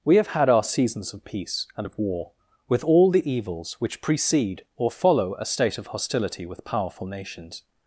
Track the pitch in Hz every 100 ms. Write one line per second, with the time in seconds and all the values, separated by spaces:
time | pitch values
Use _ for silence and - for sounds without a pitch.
0 | - 202 208 156 131 117 - - 120 -
1 | 95 101 - 101 85 - - - 101 -
2 | 101 87 - _ _ _ _ 123 151 165
3 | 190 180 156 127 101 85 82 - 113 -
4 | - 151 - 160 104 92 _ - 120 -
5 | 185 143 92 98 110 - 117 - 98 107
6 | - 135 101 - 87 90 - 117 92 -
7 | 95 98 95 - 82 - _ _